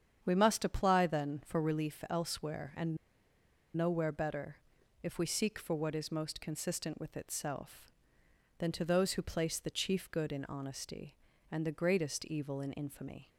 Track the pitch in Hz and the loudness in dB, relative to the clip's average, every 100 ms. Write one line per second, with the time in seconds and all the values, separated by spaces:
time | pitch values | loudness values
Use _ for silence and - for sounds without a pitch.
0 | _ _ - 180 214 - 185 - 196 185 | _ _ 2 8 8 6 0 4 6 8
1 | 175 156 143 143 - 165 156 156 151 - | 6 4 0 -4 0 2 2 2 0 -4
2 | - 170 170 - 151 156 147 165 165 160 | -2 -2 0 -4 -4 -6 -8 -4 -2 -4
3 | _ _ _ _ _ _ _ 160 170 165 | _ _ _ _ _ _ _ 0 2 2
4 | 156 147 151 147 143 - _ _ _ _ | 0 0 -2 -2 -8 -14 _ _ _ _
5 | 175 - 170 - 214 - - 156 156 156 | -6 -2 -2 0 0 -2 -4 0 0 -2
6 | 151 156 156 - - 151 - - 160 151 | -4 -4 -4 -6 -6 -4 -4 -4 -6 -6
7 | 160 - - - 151 135 - - - _ | -8 -10 -8 -6 -4 -6 -8 -16 -20 _
8 | _ _ _ _ _ _ 170 - 165 180 | _ _ _ _ _ _ -2 0 4 4
9 | 190 - - - 165 - 156 - - 190 | 4 0 -2 -2 0 -2 -4 -4 0 0
10 | - 165 156 139 135 139 139 131 - - | 0 -4 -2 -4 -4 -6 -6 -8 -10 -10
11 | 147 _ - _ _ 160 160 147 170 190 | -12 _ -20 _ _ -2 -2 2 2 4
12 | 147 - - 156 143 139 139 - 143 - | 2 -4 -4 -4 -2 -4 -4 -4 -8 -8
13 | 139 - 135 | -10 -12 -16